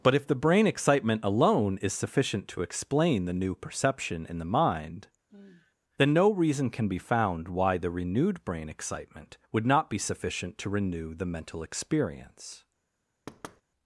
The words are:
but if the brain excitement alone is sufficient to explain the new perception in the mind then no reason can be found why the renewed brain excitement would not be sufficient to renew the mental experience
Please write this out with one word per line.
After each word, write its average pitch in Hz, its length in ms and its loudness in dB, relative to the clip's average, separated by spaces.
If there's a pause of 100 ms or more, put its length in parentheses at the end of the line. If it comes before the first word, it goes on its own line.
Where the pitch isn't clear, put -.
but 131 120 6
if 139 100 0
the 147 100 2
brain 170 300 4
excitement 113 580 2
alone 107 560 2
is 98 140 -2
sufficient - 560 -2
to - 140 -6
explain 135 640 0
the 87 80 -2
new 92 200 0
perception - 720 -4
in 85 140 -8
the 82 120 -6
mind 92 560 -2 (880)
then 143 160 4
no 185 180 6
reason 151 380 0
can 113 200 -2
be 92 100 -2
found 92 480 0
why 92 300 2
the 87 120 -2
renewed 95 540 0
brain 80 240 -6
excitement - 680 -12 (140)
would 110 140 0
not 139 240 4
be 107 80 -2
sufficient - 600 -6
to - 120 -6
renew 85 460 -2
the 90 100 -4
mental 82 380 -6
experience - 1000 -6 (1200)